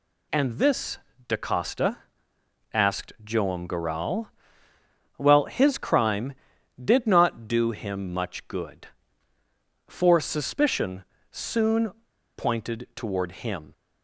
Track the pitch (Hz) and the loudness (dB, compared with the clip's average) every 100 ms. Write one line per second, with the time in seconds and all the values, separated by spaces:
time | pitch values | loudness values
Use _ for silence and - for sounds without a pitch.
0 | _ _ _ 151 135 117 277 - - - | _ _ _ -2 0 2 0 0 -6 -14
1 | _ _ - 110 - 92 - - 139 - | _ _ -6 -4 0 -2 -2 -2 -2 -2
2 | _ _ _ _ _ _ _ 110 101 - | _ _ _ _ _ _ _ 2 2 0
3 | - - 107 110 98 90 87 87 82 78 | -14 -20 -2 0 0 -2 -4 -4 -4 -4
4 | 92 190 214 _ _ _ _ _ _ _ | -2 -4 -6 _ _ _ _ _ _ _
5 | _ - 143 147 - - 285 262 - 143 | _ 0 6 6 4 2 2 2 0 2
6 | 110 104 131 131 _ _ _ - 127 247 | 2 0 -4 -10 _ _ _ -8 2 2
7 | 233 180 175 - 110 117 117 104 104 98 | 4 4 4 0 -2 0 2 -2 -6 -4
8 | 95 90 90 - _ 95 80 71 - _ | -4 -4 -4 -8 _ -6 -6 -12 -20 _
9 | _ _ _ _ _ _ _ _ _ - | _ _ _ _ _ _ _ _ _ 2
10 | 180 170 - 151 - - 285 - 101 92 | 4 4 2 -6 -6 0 0 0 -4 -6
11 | - _ _ - - 233 220 226 220 - | -14 _ _ -12 -4 0 0 0 -2 -6
12 | _ _ _ - 127 117 110 113 - - | _ _ _ -4 -2 0 -4 -8 -8 -8
13 | 110 95 90 85 117 90 76 _ _ _ | -4 -2 -2 -4 -6 -6 -8 _ _ _